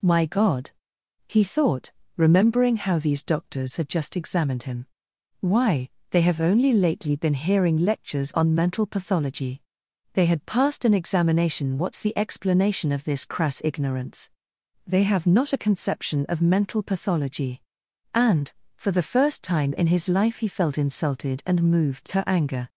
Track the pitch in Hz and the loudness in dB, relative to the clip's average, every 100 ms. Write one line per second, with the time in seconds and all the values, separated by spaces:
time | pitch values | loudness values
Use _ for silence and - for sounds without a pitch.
0 | 180 170 160 196 214 131 131 _ _ _ | 4 2 2 0 0 0 -6 _ _ _
1 | _ _ _ 220 196 - 277 131 - _ | _ _ _ 0 0 2 0 0 -6 _
2 | - - 160 175 220 247 247 226 202 165 | -18 2 4 4 4 2 0 0 0 0
3 | 147 143 - 160 _ 135 131 - 147 165 | 0 -2 -2 -4 _ -6 -4 -4 -2 -2
4 | - 185 - 180 143 127 127 123 - _ | -2 -4 -2 -2 0 -4 -6 -10 -10 _
5 | _ _ _ _ 180 214 254 143 127 _ | _ _ _ _ 0 2 2 0 -4 _
6 | _ 180 170 160 160 214 269 226 175 - | _ 2 2 2 2 2 4 4 2 0
7 | 147 147 156 139 156 196 180 160 175 220 | -2 0 0 0 0 2 2 2 0 -2
8 | - 143 143 170 160 160 175 - 214 202 | -4 -4 -2 0 2 2 0 0 -2 -4
9 | - 175 143 - 127 131 _ _ _ _ | -2 -2 -2 -4 -6 -8 _ _ _ _
10 | _ - 170 165 - 233 285 - 233 202 | _ 0 2 0 -2 0 0 2 2 2
11 | - 185 165 165 170 - 135 131 175 - | 2 2 4 2 2 0 -2 -2 -2 -2
12 | 214 196 214 - 190 180 202 196 147 143 | -2 -2 -4 -2 0 2 2 0 -2 -2
13 | 151 139 - - 151 - 160 147 139 131 | -2 -4 -4 -2 -2 0 -4 -2 -4 -4
14 | 127 - - _ _ _ _ _ - 185 | -6 -8 -8 _ _ _ _ _ -2 0
15 | 202 196 175 196 285 254 208 196 - 165 | 2 2 4 2 2 -2 0 0 0 -4
16 | - 147 143 160 170 185 202 220 - 190 | -4 -4 -2 0 2 2 0 -4 -4 -4
17 | - 165 139 - 131 127 _ _ _ _ | -2 -2 -2 -4 -6 -6 _ _ _ _
18 | _ 233 247 160 143 - - _ 202 180 | _ 0 2 2 -2 -12 -20 _ -2 -2
19 | - 247 294 - - 170 139 - 165 175 | 0 0 0 -2 -2 0 0 0 2 2
20 | - 180 226 - 208 - 165 143 143 - | 2 0 0 -2 -6 -2 -2 0 -2 0
21 | 156 135 139 131 - 175 170 170 151 135 | -2 -2 -4 -4 -2 0 2 2 0 -4
22 | - 190 190 185 143 127 123 | -4 -4 0 -2 0 -4 -6